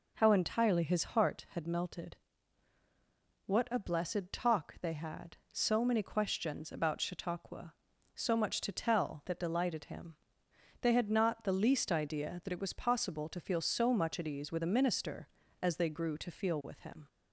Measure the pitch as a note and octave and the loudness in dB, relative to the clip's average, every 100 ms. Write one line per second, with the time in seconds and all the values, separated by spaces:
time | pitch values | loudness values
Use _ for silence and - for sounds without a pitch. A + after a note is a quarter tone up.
0 | _ - A3 G3+ E3+ - A#3 E3+ D#3+ F3 | _ 4 6 6 4 2 4 4 2 0
1 | - A#3 F3 - - F3+ D#3+ E3+ F3 - | 2 4 4 2 -8 -6 -2 -2 -2 -6
2 | E3+ - _ _ _ _ _ _ _ _ | -10 -14 _ _ _ _ _ _ _ _
3 | _ _ _ _ - G3 - A#3+ F#3+ E3+ | _ _ _ _ 0 0 2 -4 -2 -2
4 | E3+ G#3 F3+ - A#3+ G#3 - - E3+ D#3 | -2 -4 -6 -2 2 2 -2 -8 -6 -4
5 | D#3 E3 F3 - _ - - A3 B3 A#3 | -6 -8 -12 -18 _ -6 0 2 2 0
6 | G3+ - G#3 - D#3+ D#3+ D#3 E3+ D#3+ - | 0 -2 0 -2 -4 -6 -8 -2 0 0
7 | - - - E3+ - - E3 _ _ _ | -6 -4 -4 -6 -8 -12 -12 _ _ _
8 | _ - - A3+ G#3+ - - - - A3 | _ -6 0 2 2 -2 -4 -4 2 2
9 | C#3+ D3+ - F3+ E3+ E3+ F3+ D#3+ - E3+ | 2 -4 -6 -4 -2 0 0 -4 -8 -10
10 | E3+ - _ _ _ _ - - A#3+ A#3+ | -10 -16 _ _ _ _ -20 -2 2 4
11 | G#3 A3 A3+ - - F#3+ A3+ C4+ - D#3+ | 4 4 4 2 0 4 4 2 2 0
12 | D3+ D3+ D3+ F3 - F3+ F#3+ - - B3 | 0 -2 -4 -6 -6 -4 -4 -2 0 0
13 | - D#3 D3+ F3 - E3+ - - A#3+ A#3 | 0 -4 -6 -8 -2 -2 0 2 2 4
14 | E3 - D#3 C#3+ D3 E3 E3 A3 C4+ - | 2 0 -4 -4 -4 -2 2 4 4 2
15 | - C#3+ - _ _ _ F3+ E3 E3 D3+ | -4 -8 -12 _ _ _ -2 2 -2 0
16 | E3 D3+ - - F#3 D#3 D#3 D3+ C#3+ D3+ | -2 -2 -8 -4 -2 -2 -4 -12 -14 -14
17 | C#3+ _ _ | -20 _ _